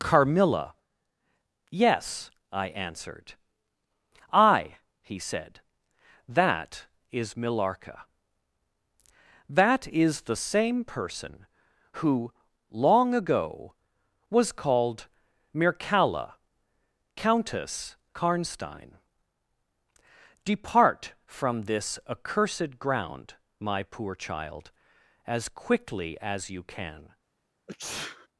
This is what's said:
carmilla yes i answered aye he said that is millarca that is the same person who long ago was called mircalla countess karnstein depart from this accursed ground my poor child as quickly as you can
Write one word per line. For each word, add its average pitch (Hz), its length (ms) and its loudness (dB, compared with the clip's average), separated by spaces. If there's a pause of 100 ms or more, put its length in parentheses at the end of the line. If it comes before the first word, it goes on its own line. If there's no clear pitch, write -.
carmilla 139 720 4 (960)
yes 185 640 0 (200)
i 95 180 -2
answered 82 640 -10 (1000)
aye 180 440 6 (260)
he 98 160 -10
said - 420 -8 (640)
that 120 600 0 (240)
is 117 240 -4
millarca 113 720 -4 (1400)
that 202 400 4
is 160 340 2
the 117 140 -2
same 233 500 0
person 85 600 -10 (520)
who 127 360 0 (380)
long 208 420 4
ago 139 600 -2 (560)
was 233 200 4
called 120 560 0 (460)
mircalla 160 840 0 (840)
countess 220 800 -2 (180)
karnstein 165 840 -4 (1500)
depart - 680 2 (120)
from 120 380 -2
this 107 440 -2
accursed 151 720 -4
ground 92 560 -4 (240)
my 101 240 -4
poor 98 320 -8
child 78 560 -10 (560)
as 117 220 -4
quickly 95 720 -4
as 101 280 -6
you 90 140 -10
can 78 520 -14 (1200)